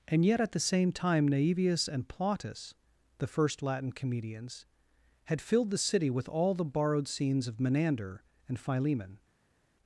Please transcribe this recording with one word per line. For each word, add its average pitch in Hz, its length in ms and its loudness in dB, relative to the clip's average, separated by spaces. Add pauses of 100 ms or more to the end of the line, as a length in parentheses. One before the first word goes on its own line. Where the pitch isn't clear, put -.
And 160 180 4
yet 233 160 4
at 220 100 0
the 175 80 -2
same 185 320 2
time 165 360 2
Naevius 170 600 2
and 127 200 -4
Plautus, - 680 -6 (460)
the 139 80 -2
first 151 340 0
Latin 135 300 -4
comedians, 117 760 -6 (600)
had 160 160 -2
filled 226 300 2
the - 60 -2
city 165 320 2
with 123 180 -2
all 175 260 0
the 175 120 -2
borrowed 147 420 0
scenes 135 400 0
of 113 120 -8
Menander 127 640 0 (240)
and 127 120 -4
Philemon. 131 600 -2 (680)